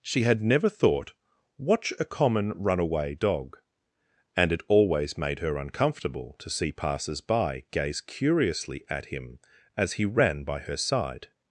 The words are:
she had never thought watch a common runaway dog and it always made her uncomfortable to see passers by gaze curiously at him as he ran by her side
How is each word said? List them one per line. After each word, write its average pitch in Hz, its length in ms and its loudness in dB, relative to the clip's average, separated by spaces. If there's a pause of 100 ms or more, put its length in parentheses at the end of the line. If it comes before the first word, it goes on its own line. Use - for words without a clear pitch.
she - 220 -2
had 113 180 4
never 139 280 4
thought 73 440 2 (480)
watch 185 380 0
a 160 60 0
common 110 500 0
runaway 82 580 0
dog 73 460 -2 (760)
and 90 160 4
it 82 160 -2
always 90 480 4
made 71 240 -4
her 78 180 -2
uncomfortable 69 800 -4
to - 100 -14
see 80 220 -2
passers 73 500 -4
by 80 480 -2
gaze 73 320 -2
curiously 120 880 -2
at 71 160 -6
him 64 320 -10 (400)
as 98 160 0
he 107 120 0
ran 101 380 2
by 71 180 -4
her 71 140 -6
side 73 520 -4 (240)